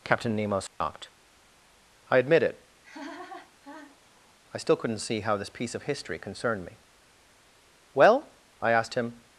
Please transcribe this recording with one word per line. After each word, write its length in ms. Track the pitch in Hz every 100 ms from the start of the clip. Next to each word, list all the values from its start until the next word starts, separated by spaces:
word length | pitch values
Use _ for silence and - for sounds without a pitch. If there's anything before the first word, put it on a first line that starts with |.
Captain 320 | - 117 120
Nemo 240 | 107 104 98
stopped. 500 | - _ 80 - - _ _ _ _ _ _ _ _ _ -
I 80 | 131
admit 240 | 127 160
it: 260 | 107 - _ _ - 311 302 294 359 370 - _ 277 311 285 _ _ _ _ _ _
I 40 | 107
still 180 | - 160
couldn't 220 | 120 107
see 240 | - 110
how 160 | 107 104
this 120 | 101
piece 240 | - 120
of 100 | 101
history 360 | - 139 - 85
concerned 460 | - 101 123 107
me. 140 | 82 - _ _ _ _ _ _ _ _ _ _ _
"Well?" 320 | 131 175 254 - - _ _
I 100 | 113
asked 220 | 117 113
him. 260 | - 117 120 _